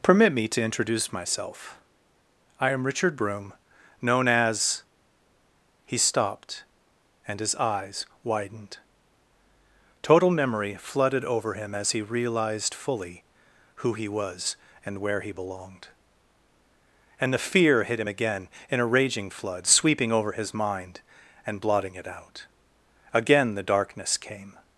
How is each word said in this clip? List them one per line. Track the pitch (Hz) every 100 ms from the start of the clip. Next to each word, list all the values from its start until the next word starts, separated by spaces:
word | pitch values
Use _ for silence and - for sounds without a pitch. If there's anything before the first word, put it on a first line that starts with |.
Permit | - 190 220
me | 131 110
to | -
introduce | 113 - 110 113 -
myself. | 95 87 - 95 - - - _ _ _ _ _ _ _ _
I | 131
am | 135 131
Richard | - 180
Broom, | 139 104 101 101 - _ _ - _
known | 120 127 123
as" | 117 117 104 - - _ _ _ _ _ _ _ _ _ _
He | - 123
stopped, | - 139 104 104 - - - _ _ _ _ _ -
and | 101
his | 107
eyes | - 120 101 98 - - _
widened. | 120 107 101 110 101 - _ _ _ _ _ _ _ _ _ _ _ _
Total | - 165 180
memory | 165 135 110 101 98
flooded | - 139 131 131
over | - 117 107
him | 98 104
as | 101 104
he | 113
realized | 104 120 120 113 110 107 -
fully | - - 123 90 90 _ _ _ _ _
who | - 123
he | 107 104
was | 104 98 92 - - - -
and | - 98
where | 101 101
he | 104
belonged. | 92 92 92 92 92 - _ _ _ _ _ _ _ _ _ _ _ _ -
And | 131
the | 127
fear | - 190 160 123
hit | 98 117
him | 107
again | 101 113 98 92 - -
in | 127
a | 117
raging | 127 135 113 98
flood, | - 101 90 87
sweeping | - 160 151 117
over | 113 107
his | 110 104
mind | 110 104 98 92 90 _ - - -
and | - 101
blotting | 107 101 95
it | 92 90
out. | 90 - - - _ _ _ _ _ -
Again, | 117 113 143 123
the | 98
darkness | 92 101 98 - 90 -
came. | - 101 98 - _